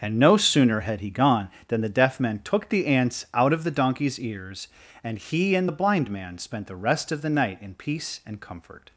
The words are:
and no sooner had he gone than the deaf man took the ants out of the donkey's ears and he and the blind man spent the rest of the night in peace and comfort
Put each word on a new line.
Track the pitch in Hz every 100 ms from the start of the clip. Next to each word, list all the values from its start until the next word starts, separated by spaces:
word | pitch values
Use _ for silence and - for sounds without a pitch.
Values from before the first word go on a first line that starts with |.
and | 107 110
no | 147
sooner | 214 - 151 123 110
had | 110 104
he | 101
gone | 95 139 117 95 - -
than | 113
the | 110
deaf | 113 127 -
man | 120 107
took | - 208 -
the | 202 143
ants | 131 123 - -
out | 117 131
of | 160
the | 160
donkey's | 147 151 - 143 -
ears | 117 101 95 95 - - - -
and | 117 110
he | - 160 190
and | 185 185
the |
blind | 151 196 196 113
man | 101 90 87
spent | - 110 101
the | 92
rest | 107 156 -
of | 151
the | 151
night | 147 117 92
in | 101
peace | 90 - 160 - -
and | - 104
comfort | - 87 - - -